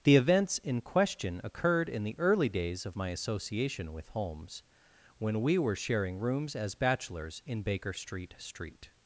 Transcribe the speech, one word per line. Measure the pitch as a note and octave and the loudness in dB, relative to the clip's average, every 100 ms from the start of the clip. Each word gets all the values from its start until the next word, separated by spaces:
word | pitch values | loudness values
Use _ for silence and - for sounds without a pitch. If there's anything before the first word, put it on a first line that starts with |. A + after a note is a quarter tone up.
The | - | 10
events | C#3 B2+ F#3 G3 - | 8 8 4 4 -4
in | - A#2+ | -2 -2
question | - F3+ G3 - F#2 F2 | 2 2 2 0 -6 -4
occurred | A2 - E3+ E3+ E3 | -8 -2 2 2 0
in | G#2+ | -2
the | G#2 C3 | -4 0
early | F3 G#3 C3 | 2 4 4
days | F#2 F2 F2+ G2 | 2 -2 -4 -6
of | |
my | G2 F#2 | -4 -4
association | F2+ - G#2 - G#2+ C3+ - E2 | -4 -4 -4 -4 -2 -2 -4 -8
with | D#2+ - | -8 -8
Holmes, | A2+ F#2+ D#2 E2+ - _ _ _ _ - _ | -6 -4 -6 -12 -14 _ _ _ _ -20 _
when | A2 A2 | -2 0
we | C3 F3+ | 2 2
were | C3 | 2
sharing | G2 - A2+ F#2+ F#2 | 0 0 0 0 -2
rooms | A#2+ C3+ D3+ | -2 -2 -2
as | G#2+ G#2 - | -4 -6 0
bachelors | B2+ B2+ - F2 D#2 - - | 0 0 -4 -8 -8 -10 -6
in | A2+ | -4
Baker | G#2 G2 G2+ | -2 -2 -2
Street | F2+ - F#2 F2 - | -8 -8 -8 -10 -14
Street. | - - F2 - - _ | -16 -12 -12 -12 -20 _